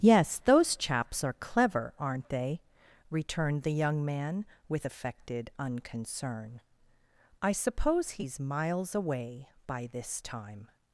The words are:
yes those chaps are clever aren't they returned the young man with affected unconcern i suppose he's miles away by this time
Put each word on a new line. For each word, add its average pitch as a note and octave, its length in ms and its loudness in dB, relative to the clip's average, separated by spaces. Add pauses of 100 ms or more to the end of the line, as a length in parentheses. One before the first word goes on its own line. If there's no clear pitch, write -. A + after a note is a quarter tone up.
yes G#3 360 8
those - 360 6
chaps - 480 -2
are C3 100 -2
clever F3+ 640 0
aren't C3 300 -4
they C3 320 -4 (500)
returned D3+ 500 -2
the D#3 100 -2
young D3+ 320 0
man D3 420 -4 (220)
with D#3 200 -4
affected A#2+ 760 -8
unconcern A#2+ 1000 -8 (800)
i G3 100 2
suppose D#4 600 0
he's C3+ 280 -8
miles D#3+ 560 -2
away C3+ 540 -4 (180)
by B2 200 -6
this A#2+ 340 -8
time G#2 480 -12 (240)